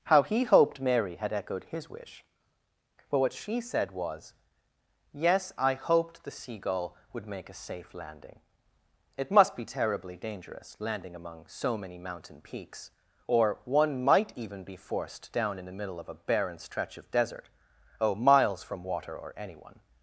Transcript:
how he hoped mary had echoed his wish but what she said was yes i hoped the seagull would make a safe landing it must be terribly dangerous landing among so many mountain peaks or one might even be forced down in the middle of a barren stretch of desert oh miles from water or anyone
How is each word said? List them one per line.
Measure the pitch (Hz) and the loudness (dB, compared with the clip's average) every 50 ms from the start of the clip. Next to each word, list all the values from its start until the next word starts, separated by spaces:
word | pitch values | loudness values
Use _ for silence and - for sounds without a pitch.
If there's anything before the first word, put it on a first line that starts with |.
| _ | _
how | - 160 147 135 | 8 8 8 8
he | - 208 240 262 | 6 0 0 4
hoped | - 208 175 147 - - - | 8 10 10 10 8 4 -2
mary | 135 127 123 120 104 92 85 | 2 4 4 4 2 0 -4
had | - 107 104 | -4 -4 -2
echoed | 104 104 - - 101 92 - | -2 -2 -2 -2 -6 -6 -4
his | - - 165 143 - | -6 -8 -8 -8 -10
wish | - - - - - - _ _ _ _ _ _ _ _ _ _ _ _ _ _ _ _ _ _ | -14 -14 -14 -16 -18 -20 _ _ _ _ _ _ _ _ _ _ _ _ _ _ _ _ _ _
but | - 135 | 2 2
what | 131 127 - | 2 2 0
she | - - - 220 247 | -4 -6 -4 -4 -4
said | 233 - - 123 101 92 | -4 -2 0 0 0 0
was | 95 92 87 82 78 80 - - _ _ _ _ _ _ _ _ _ _ _ _ _ _ _ _ - | -2 -4 -4 -4 -4 -8 -12 -18 _ _ _ _ _ _ _ _ _ _ _ _ _ _ _ _ -8
yes | 143 156 170 185 196 - - - | 0 2 2 2 2 0 -6 -4
i | - 131 135 135 | 0 0 0 0
hoped | 131 - - 165 170 165 165 - - - | 0 0 4 4 4 4 0 -10 -12 -12
the | - | -12
seagull | - - - - 117 101 92 98 92 92 87 85 - - _ _ | -12 -12 -10 -10 -10 -6 -2 -2 -2 -2 -2 -4 -8 -14 _ _
would | - 120 104 | -10 -10 -8
make | 107 101 95 92 - | -6 -8 -8 -10 -12
a | - - | -16 -14
safe | - - 98 90 87 - - | -10 -10 -10 -10 -10 -12 -12
landing | 92 85 76 78 73 64 - - - _ _ _ _ _ _ _ _ _ _ _ _ _ _ _ | -12 -12 -12 -12 -14 -16 -18 -20 -20 _ _ _ _ _ _ _ _ _ _ _ _ _ _ _
it | - 135 135 | -6 -4 6
must | 196 214 185 185 - | 6 6 6 6 2
be | - 117 | -8 -10
terribly | - - 139 117 110 104 95 - 90 90 | -6 -2 0 0 0 0 -2 -4 -8 -10
dangerous | 90 - 110 107 95 85 - - - - - - _ | -6 -6 -6 -6 -8 -10 -12 -12 -12 -14 -16 -10 _
landing | 104 110 107 101 87 90 87 | -4 -4 -4 -6 -8 -10 -12
among | 85 85 85 82 80 80 | -10 -10 -10 -12 -12 -16
so | - - - - 131 117 | -18 -10 -4 -4 -2 -2
many | 107 101 90 90 87 | -4 -6 -10 -12 -10
mountain | 90 92 87 85 - - 76 71 | -8 -8 -8 -10 -12 -16 -18 -18
peaks | _ - - 110 87 - - - - - _ _ _ _ _ _ _ | _ -12 -12 -12 -12 -12 -16 -18 -18 -18 _ _ _ _ _ _ _
or | - 123 117 110 107 - - _ | 0 4 4 4 2 0 -4 _
one | 123 131 147 151 151 143 127 127 | 0 2 2 2 2 0 0 4
might | 135 156 190 214 208 - | 6 6 6 4 0 -8
even | - 113 98 101 98 92 | -10 -10 -8 -8 -10 -10
be | 95 95 | -10 -12
forced | - - - 113 98 85 76 - - - - - | -14 -8 -4 -4 -4 -4 -4 -10 -16 -18 -6 -4
down | 117 113 104 98 95 | -2 -2 -2 -4 -6
in | 90 | -10
the | 92 92 98 | -10 -8 -8
middle | 104 98 90 85 | -8 -6 -8 -8
of | 82 | -10
a | - 82 | -10 -12
barren | 80 _ - 117 107 101 92 87 82 | -10 _ -2 0 0 0 -2 -6 -10
stretch | - - - 110 95 - - | -14 -10 -6 -6 -6 -6 -8
of | - - _ | -16 -14 _
desert | - 120 120 - 80 - - - _ _ _ _ _ _ _ _ _ - | 0 0 0 0 -4 -14 -14 -18 _ _ _ _ _ _ _ _ _ 0
oh | 110 110 98 | 0 0 2
miles | 104 120 139 139 139 127 107 98 - - | 4 6 8 8 8 6 4 0 -4 -8
from | - 104 92 90 | -10 -10 -8 -6
water | 92 92 85 - - 80 | -6 -6 -6 -6 -8 -10
or | 73 - 76 - | -10 -10 -12 -10
anyone | - 107 98 82 76 80 - - - _ _ _ _ | -10 -10 -10 -12 -16 -18 -20 -20 -20 _ _ _ _